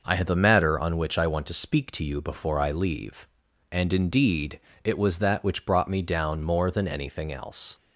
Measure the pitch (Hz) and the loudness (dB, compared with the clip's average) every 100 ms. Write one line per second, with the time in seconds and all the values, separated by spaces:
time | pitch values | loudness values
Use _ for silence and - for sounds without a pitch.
0 | - 87 90 87 101 107 80 76 82 82 | -2 -2 2 4 6 6 4 2 0 0
1 | 80 - 82 76 73 82 - 151 135 - | 0 0 0 -2 -4 -4 0 0 -2 -6
2 | 76 71 76 73 80 73 73 78 92 78 | -4 -4 -6 -6 -2 0 0 0 -2 -2
3 | 52 - - _ _ _ _ 90 90 92 | -8 -14 -20 _ _ _ _ -2 2 2
4 | 92 127 135 82 73 - _ - 110 104 | 2 4 2 2 -4 -10 _ -4 -2 2
5 | 101 85 101 101 101 - - 90 90 95 | 0 2 0 2 -2 -4 0 0 2 -2
6 | 87 82 78 78 78 85 90 104 95 73 | 0 0 0 -2 0 0 0 0 -2 -4
7 | 69 - 78 71 - - - - _ | -6 -6 -8 -8 -10 -8 -8 -10 _